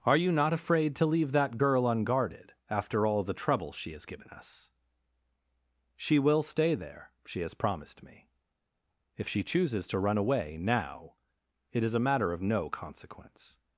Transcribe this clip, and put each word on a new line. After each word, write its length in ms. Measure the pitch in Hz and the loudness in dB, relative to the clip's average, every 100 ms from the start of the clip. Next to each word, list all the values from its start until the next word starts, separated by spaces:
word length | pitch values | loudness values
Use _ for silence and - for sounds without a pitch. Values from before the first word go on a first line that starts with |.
"Are 140 | - 151 | 4 4
you 140 | 180 | 4
not 200 | 160 151 | 2 2
afraid 440 | 160 - 165 156 | 0 2 2 2
to 100 | 135 | 0
leave 260 | 156 165 147 | 2 2 2
that 280 | 143 139 120 | 2 0 2
girl 320 | 139 131 123 | 4 4 4
unguarded, 640 | 113 107 127 107 - - _ _ | 2 2 0 0 -6 -20 _ _
after 340 | 104 - 110 | -4 0 2
all 200 | 107 107 | 2 2
the 80 | 95 | 0
trouble 400 | 92 - 127 78 | -2 0 0 -2
she 180 | - 85 | -10 -12
has 120 | 78 | -12
given 240 | - 78 - | -12 -14 -16
us?" 420 | - - - - _ _ _ _ _ _ _ _ _ _ _ _ _ | -18 -16 -18 -20 _ _ _ _ _ _ _ _ _ _ _ _ _
"She 240 | - 147 | 2 4
will 200 | 139 151 | 6 2
stay 340 | 147 - 160 | 0 0 0
there; 360 | 147 76 76 - _ - | 0 -4 -12 -20 _ -10
she 140 | 95 | -6
has 120 | 82 | -6
promised 500 | - 107 87 71 - | -2 -2 -2 -8 -18
me. 260 | 69 - _ _ _ _ _ _ _ _ _ - | -20 -20 _ _ _ _ _ _ _ _ _ -8
If 100 | 104 | -2
she 160 | 104 | -2
chooses 460 | 95 175 175 107 - | 0 0 0 -2 -2
to 100 | 95 | 0
run 180 | 101 107 | 2 2
away, 400 | 104 135 76 80 | 2 0 -2 -4
now, 600 | 95 120 71 71 - _ _ _ _ _ _ | 0 0 -2 -10 -18 _ _ _ _ _ _
it 100 | 120 | 0
is 120 | 113 | 0
a 120 | 117 127 | 2 2
matter 240 | 139 92 | 2 0
of 100 | 85 | 0
no 280 | 95 110 76 | 0 0 -2
consequence. 880 | - - - - - - - - - _ | -8 -10 -14 -16 -18 -18 -20 -20 -20 _